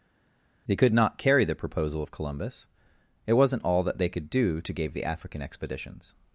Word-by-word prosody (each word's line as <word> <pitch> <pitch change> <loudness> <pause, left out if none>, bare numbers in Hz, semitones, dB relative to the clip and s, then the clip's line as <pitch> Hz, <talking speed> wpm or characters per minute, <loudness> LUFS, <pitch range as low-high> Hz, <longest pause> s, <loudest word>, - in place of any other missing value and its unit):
They 100 - +1
could 125 +2 +5
not 115 -1 +4
carry 135 0 +6
the 80 - -2
proposal 75 -1 -4
of 75 - -7
Columbus; 75 -2 -7 0.6
it 115 - +2
wasn't 135 -1 +4
all 90 0 +3
that 90 - -3
they 90 -2 +2
could 85 -4 -8
do 95 -11 +1
to 85 - -6
gave 80 -4 -4
the - - -5
African 80 -1 -6
expeditions. 70 - -9
90 Hz, 190 wpm, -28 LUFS, 80-115 Hz, 0.6 s, carry